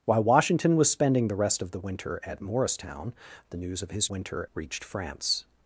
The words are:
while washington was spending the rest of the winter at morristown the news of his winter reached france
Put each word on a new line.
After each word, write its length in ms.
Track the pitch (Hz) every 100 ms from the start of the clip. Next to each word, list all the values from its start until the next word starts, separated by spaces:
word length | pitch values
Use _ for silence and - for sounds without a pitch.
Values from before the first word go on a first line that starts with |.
while 180 | - 110
washington 520 | 110 135 - 170 170
was 140 | 165 147
spending 380 | - 139 127 113
the 80 |
rest 260 | 98 104 -
of 100 | 92
the 80 | 92
winter 400 | 95 95 - 85
at 180 | 95 -
morristown 720 | 98 117 120 - - - 95 - - - _
the 60 | 85
news 240 | 90 92
of 80 | 85
his 160 | 95 -
winter 400 | 95 95 - 85
reached 280 | - 78 -
france 640 | - 104 82 - - - - _